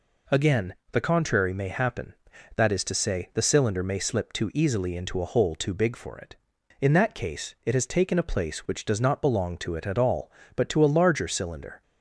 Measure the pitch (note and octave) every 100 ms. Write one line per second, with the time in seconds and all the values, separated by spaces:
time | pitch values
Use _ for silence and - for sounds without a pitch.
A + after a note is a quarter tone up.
0 | _ _ _ C#3 D3+ B2+ F#2 - _ B2
1 | - E3+ D#3 G#2+ F#2 F#2+ G2 - B2+ -
2 | C2+ - _ - - - A2 G2 - -
3 | - F2+ - - - D3 B2 F#2 F#2+ G2
4 | - A2 - - G#2+ C#3+ D#3 A2 F2+ F2
5 | F2+ F#2 F2 B2 F#2 D#2 - E2+ A2+ A#2+
6 | - A1+ - - _ _ _ _ C3+ D#3+
7 | A3 - F2 D2 - _ - B2+ - F3
8 | F#3 F3 - - E2 - - - - G#2
9 | B2+ C#3+ D3 A2 F2 F2 - E2 G2+ G2
10 | B2 E2 - _ - - B2+ D#3 D3+ D#3
11 | F3+ D3+ E2 - F2+ D2+ - - _ _